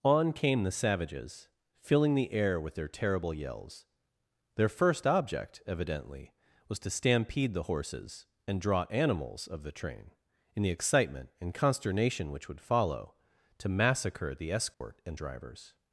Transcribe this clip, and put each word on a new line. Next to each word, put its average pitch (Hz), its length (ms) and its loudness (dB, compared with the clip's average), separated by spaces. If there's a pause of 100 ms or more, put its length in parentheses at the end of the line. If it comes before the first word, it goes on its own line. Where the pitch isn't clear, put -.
On 151 300 6
came 135 300 4
the 92 80 2
savages, 80 760 -2 (260)
filling 147 400 4
the 131 160 2
air 101 280 2
with 78 140 -4
their 78 140 -4
terrible 85 480 -2
yells. 64 500 -10 (680)
Their 110 140 4
first 180 360 2
object, 135 640 0
evidently, 76 680 -4 (340)
was 104 120 -6
to 101 100 -6
stampede 120 640 2
the 87 100 -2
horses 71 640 -6 (220)
and 98 120 -2
draw 92 300 2
animals 98 580 -2
of 82 140 -8
the 73 100 -8
train; 55 380 -10 (460)
in 104 80 0
the 95 80 4
excitement 73 580 2 (100)
and 87 140 -4
consternation 110 800 0
which 69 160 -10
would 73 120 -12
follow, 82 540 0 (460)
to 104 100 -2
massacre 98 640 0
the 80 180 -6
escort - 540 -4
and 78 140 -6
drivers. 64 580 -12 (180)